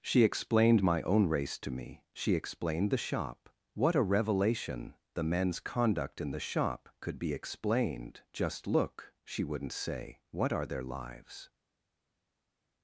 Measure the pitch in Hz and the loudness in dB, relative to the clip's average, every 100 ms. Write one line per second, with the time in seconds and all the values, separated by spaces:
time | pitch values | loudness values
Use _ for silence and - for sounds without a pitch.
0 | - 127 110 - - 110 113 113 92 85 | 4 6 6 4 2 4 8 8 6 2
1 | - 107 90 76 71 - - 65 62 71 | 4 4 4 2 -2 -6 -6 -6 -8 -14
2 | _ - - 85 - - 85 80 101 120 | _ -6 0 0 -2 -6 -2 0 0 -2
3 | - 127 67 60 - _ _ - 139 156 | -2 -4 -4 -8 -20 _ _ 0 2 2
4 | 98 98 107 98 101 120 - 62 55 - | 2 2 2 2 2 0 -4 -6 -8 -14
5 | _ - 80 87 92 85 - 123 117 80 | _ -4 0 2 0 -2 -6 0 0 0
6 | 69 - 76 76 - 160 110 60 - _ | -4 -6 -6 -4 -4 -2 -2 -4 -12 _
7 | - 67 80 71 - - 104 120 104 62 | -8 -4 -4 -4 -6 -6 0 0 0 -4
8 | 58 - _ - 80 - 98 143 92 - | -10 -14 _ -4 -4 -2 -2 0 0 -6
9 | - _ - - 76 73 67 - - 67 | -20 _ -10 -6 -4 -4 -6 -6 -6 -6
10 | 55 - _ 82 131 98 71 69 64 64 | -8 -16 _ -4 -2 -2 -2 -4 -6 -8
11 | 60 58 - - - _ _ _ _ _ | -10 -14 -16 -18 -20 _ _ _ _ _
12 | _ _ _ _ _ _ _ _ | _ _ _ _ _ _ _ _